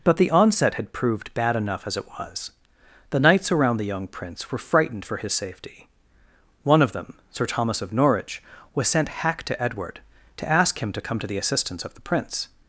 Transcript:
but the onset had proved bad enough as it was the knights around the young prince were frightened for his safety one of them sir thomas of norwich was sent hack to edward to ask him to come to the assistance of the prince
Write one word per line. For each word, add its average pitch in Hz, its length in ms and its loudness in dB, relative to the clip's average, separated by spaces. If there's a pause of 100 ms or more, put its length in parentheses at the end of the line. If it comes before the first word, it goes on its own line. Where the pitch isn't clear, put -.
but 165 140 4
the 190 140 4
onset 175 440 4
had - 180 -6
proved 113 400 -2
bad 117 220 0
enough 104 300 -2
as 98 120 -4
it 95 100 -8 (120)
was - 320 -10 (600)
the 143 80 0
knights 175 320 4
around 135 260 4
the 107 80 -4
young 98 220 -6
prince - 440 -10
were 127 60 -4
frightened 139 480 0
for 107 120 -6
his 101 160 -6
safety - 560 -8 (760)
one 147 180 6
of 120 120 4
them 87 220 -10 (160)
sir - 160 -2
thomas 113 360 -2
of 95 100 -8
norwich 120 500 0 (320)
was 135 140 0
sent 156 200 0
hack - 360 -4
to - 180 -6
edward 107 380 -6 (360)
to - 120 -8
ask 170 340 2
him 107 100 -4
to 101 80 -6
come 117 180 -6
to 107 80 -6
the 98 120 -6
assistance - 460 -4
of - 100 -10
the - 60 -20
prince - 500 -4 (180)